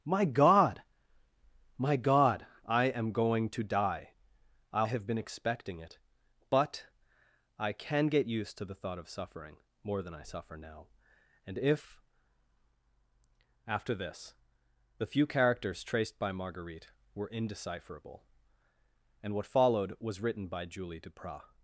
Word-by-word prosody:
My 190 +6 +3
God! 145 - +7 1.0
My 140 +3 +2
God! 135 0 +5 0.2
I 120 +2 +4
am 120 -4 -1
going 115 +1 +2
to 115 +1 -4
die! 100 -1 -1 0.6
I 110 +1 +2
have 120 -3 -3
been 115 +1 -1
expecting 110 -5 -5
it, 80 - -17 0.5
but - - +2 0.7
I 105 -1 -1
can 150 +7 0
get 150 -2 +3
used 115 -2 -5
to 105 - -7
the 95 - -10
thought 95 -1 -8
of 85 - -13
suffering - - -11 0.3
more 100 -2 -3
than 90 -3 -12
I 75 - -15
suffer 80 - -12
now, 80 0 -17 0.6
and 95 - -8
if, 145 +2 0 1.7
After - - -2
this - - -9 0.6
the - - -3
few 145 +1 +2
characters 125 -9 +2
traced 110 -2 -2
by 100 - -2
Marguerite 90 -3 -9 0.3
were 105 0 -7
indecipherable, 115 -3 -8 1.0
and 105 0 -6
what 105 -1 -3
followed 120 -8 +4
was 110 -3 -7
written 110 -5 -3
by 85 0 -6
Julie 85 -2 -10
Duprat. - - -13
110 Hz, 135 wpm, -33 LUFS, 95-125 Hz, 1.7 s, God